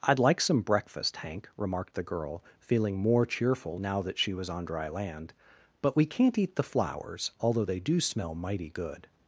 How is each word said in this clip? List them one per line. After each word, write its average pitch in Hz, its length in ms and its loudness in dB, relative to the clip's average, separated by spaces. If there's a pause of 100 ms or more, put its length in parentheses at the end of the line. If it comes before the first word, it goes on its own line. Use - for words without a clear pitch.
"I'd 139 140 4
like 131 240 4
some 135 200 2
breakfast, - 560 0
Hank," 90 300 -10 (100)
remarked 92 360 -4
the 95 80 -4
girl, 82 420 -6 (160)
feeling 107 380 2
more 117 300 4
cheerful 120 500 -2
now 98 280 -2
that 92 140 -4
she - 160 0
was 90 160 -4
on 87 160 -6
dry 80 220 -4
land; 80 460 -8 (480)
"but 139 160 2
we 151 80 6
can't 240 340 2
eat 196 160 0
the 147 80 0
flowers, 87 800 -4
although 113 240 2
they 92 160 -2
do 160 180 2
smell 87 340 -2
mighty 90 360 -4
good." 76 400 -8 (180)